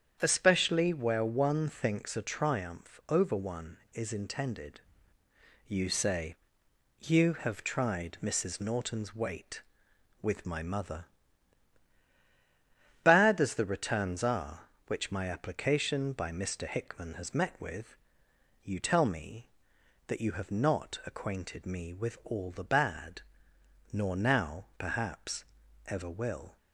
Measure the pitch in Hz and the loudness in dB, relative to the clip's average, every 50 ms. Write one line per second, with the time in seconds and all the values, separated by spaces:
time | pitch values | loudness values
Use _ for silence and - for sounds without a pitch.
0 | _ _ _ _ - 160 - - - 185 180 - - - 170 165 170 180 170 143 | _ _ _ _ 2 2 2 6 8 8 8 8 4 2 4 4 4 2 2 2
1 | 120 117 113 110 113 113 113 127 139 143 147 156 156 147 - - - 117 104 104 | 2 2 4 4 2 2 2 2 2 4 4 2 0 -2 -2 0 0 0 0 0
2 | - - - 113 104 - - - 151 151 139 104 90 85 85 - - - - - | -4 -6 -6 -6 -6 -6 -2 0 2 2 2 0 -2 -6 -8 -12 -14 -20 -20 -20
3 | _ - 151 175 196 160 113 98 95 95 87 82 80 80 85 - - _ - 113 | _ 2 4 4 4 4 2 -2 -2 -4 -6 -6 -8 -10 -14 -16 -20 _ -8 -6
4 | 113 104 117 101 101 101 - - 139 131 107 80 73 73 - - _ _ - - | -6 -4 -4 -4 -4 -4 -4 -4 -2 -2 -4 -6 -8 -12 -14 -18 _ _ -20 -20
5 | _ _ _ _ _ _ _ _ - - - _ _ - 104 95 92 90 - - | _ _ _ _ _ _ _ _ -20 -20 -20 _ _ -4 0 0 0 0 0 0
6 | - 104 92 85 82 82 - _ _ _ _ _ _ _ _ _ _ _ _ _ | 2 2 0 0 -4 -6 -10 _ _ _ _ _ _ _ _ _ _ _ _ _
7 | - - 160 165 165 170 160 - - 120 101 - - - - 139 127 117 98 87 | -2 4 4 6 6 4 2 0 -4 -4 -4 -4 -6 -4 0 0 2 2 0 -2
8 | 85 82 - - - 104 - - - 90 85 - 101 104 117 123 117 - 117 110 | -4 -6 -8 -6 -4 -2 -2 -2 -4 -4 -6 -4 -4 -2 -2 -2 -2 -4 -6 -6
9 | 104 101 104 110 113 117 - - - _ - - - _ _ _ _ _ _ _ | -6 -8 -4 -4 -4 -4 -4 -8 -10 _ -14 -14 -14 _ _ _ _ _ _ _
10 | _ _ _ _ - 107 98 - - 90 82 80 80 87 95 101 98 - 78 85 | _ _ _ _ 0 0 0 0 -2 -4 -4 -2 -2 -2 -2 -4 -4 -4 -8 -10
11 | 87 _ _ _ _ _ _ _ _ _ _ _ _ _ _ _ _ _ _ _ | -10 _ _ _ _ _ _ _ _ _ _ _ _ _ _ _ _ _ _ _
12 | _ _ _ _ _ _ _ _ _ _ _ _ _ _ _ _ _ _ _ _ | _ _ _ _ _ _ _ _ _ _ _ _ _ _ _ _ _ _ _ _
13 | _ 165 165 185 208 220 208 165 151 120 - - 110 95 101 - - - 117 107 | _ 10 10 10 10 8 6 6 2 2 4 0 0 0 0 -4 -2 0 0 2
14 | 101 92 90 87 120 120 123 98 71 73 80 - - _ _ _ _ - 107 - | 2 0 0 0 0 2 2 0 -2 -6 -10 -14 -18 _ _ _ _ -6 -4 -4
15 | - - 98 95 95 92 87 - - 95 90 - - 135 147 143 - - 147 139 | -2 -4 -2 -2 -2 -4 -6 -6 -8 -10 -8 -2 2 2 2 2 2 -2 -2 -2
16 | 135 139 135 - 87 82 82 87 98 - - - - - - - - - - - | -2 -2 -2 -4 -4 -4 -4 -4 -4 -4 -4 -6 -8 -4 -4 -6 -6 -6 -12 -10
17 | 87 82 82 - 87 - - 139 185 - - - - 87 80 101 113 - - _ | -10 -10 -8 -10 -10 -4 -2 -2 -2 -2 -4 -10 -10 -8 -8 -8 -10 -12 -18 _
18 | _ _ _ _ _ _ _ _ _ _ _ _ _ 101 95 87 - - 180 170 | _ _ _ _ _ _ _ _ _ _ _ _ _ -6 -4 -4 -2 2 2 4
19 | 151 110 85 80 76 85 - 113 - _ _ _ _ _ _ _ _ _ _ _ | 4 2 0 -4 -8 -12 -14 -14 -16 _ _ _ _ _ _ _ _ _ _ _
20 | _ - 120 - 113 107 98 95 95 - 101 104 127 156 143 92 - - - - | _ -8 -6 -2 -2 -2 -2 -4 -6 -4 -2 2 2 2 2 2 -2 -8 -14 -12
21 | - - - - - 107 95 95 90 - - - - 90 92 90 85 85 87 95 | -12 -12 -12 -6 -6 -6 -4 -4 -6 -8 -10 -10 -8 -6 -6 -6 -6 -8 -6 -4
22 | 113 117 - - - - 120 104 92 90 90 - 90 - 131 143 151 107 80 78 | -4 -4 -4 -8 -8 -6 -4 -4 -4 -6 -8 -8 -2 2 4 4 4 2 -2 -8
23 | 76 80 - - - - - _ - - _ _ - _ - - _ - - 101 | -12 -14 -16 -16 -18 -20 -20 _ -20 -20 _ _ -20 _ -20 -20 _ -6 -2 -2
24 | 104 95 90 95 104 127 139 120 92 76 76 87 - _ _ _ 92 85 - - | 0 0 0 0 2 4 4 2 2 -2 -6 -12 -14 _ _ _ -4 -4 -2 -2
25 | 117 98 - - - - - - - - - - - - - - - - 104 92 | -2 -4 -6 -10 -10 -10 -10 -10 -12 -16 -20 -20 -20 -20 -20 -20 -8 -6 -6 -6
26 | 87 85 85 98 117 120 90 71 - - - _ _ _ | -6 -8 -6 -4 -4 -4 -4 -6 -10 -14 -20 _ _ _